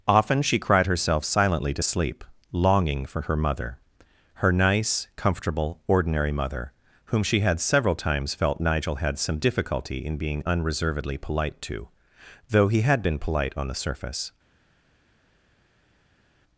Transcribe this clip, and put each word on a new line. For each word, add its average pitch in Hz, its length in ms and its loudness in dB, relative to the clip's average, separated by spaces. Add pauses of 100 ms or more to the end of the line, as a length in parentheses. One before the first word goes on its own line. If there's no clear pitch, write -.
Often 107 340 4
she 117 180 0
cried 92 280 4
herself 87 380 0
silently 82 500 2
to 85 100 -2
sleep, - 420 -2 (280)
longing 87 540 2
for - 180 -6
her 78 140 -2
mother 69 420 -2 (640)
her 95 120 4
nice, 95 540 2 (100)
comfortable, 80 720 -2
ordinary 80 440 2
mother, 67 400 -4 (340)
whom 107 180 0
she 104 160 0
had 92 200 2
several 117 360 2
times 71 400 -4
felt 73 260 -2
Nigel 80 360 0
had 73 200 -2
some 78 220 -4
difficulty 67 680 -2
in 76 120 -4
being 73 260 -4
unreservedly 78 720 -2
polite 76 460 -4
to 53 240 -10 (600)
though 104 180 6
he 110 140 2
had 131 200 2
been 82 180 0
polite 73 380 -2
on 67 120 -4
the 65 60 -8
surface. - 580 -8 (2250)